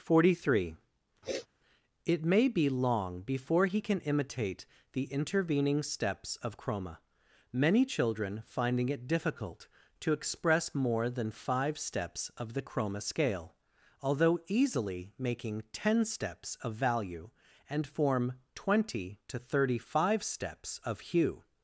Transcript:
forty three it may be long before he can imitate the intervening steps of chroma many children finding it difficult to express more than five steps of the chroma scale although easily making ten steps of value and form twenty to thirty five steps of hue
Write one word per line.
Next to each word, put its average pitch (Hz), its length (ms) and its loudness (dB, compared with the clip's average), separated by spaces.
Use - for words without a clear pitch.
forty 170 340 6
three 92 420 0
it 160 220 0
may 214 240 6
be 165 180 2
long 113 540 0
before 135 440 2
he 196 140 0
can 202 220 -2
imitate 131 640 -2
the 131 120 -2
intervening 147 800 0
steps - 540 -4
of 113 220 -8
chroma 95 400 -6
many 180 360 4
children 110 600 0
finding 123 440 0
it 127 180 -6
difficult 143 640 -4
to 160 120 0
express 160 600 0
more 120 360 2
than 120 200 -2
five 139 480 -2
steps - 600 -6
of 113 160 -8
the 131 80 -2
chroma 104 420 -4
scale 101 500 -2
although 160 480 4
easily 110 680 0
making 117 460 -4
ten 220 320 2
steps - 520 -6
of 113 180 -6
value 107 560 -2
and 147 160 -2
form 131 540 0
twenty 156 720 -2
to 123 100 -8
thirty 131 400 2
five 190 460 0
steps - 600 -10
of 113 140 -4
hue 143 320 0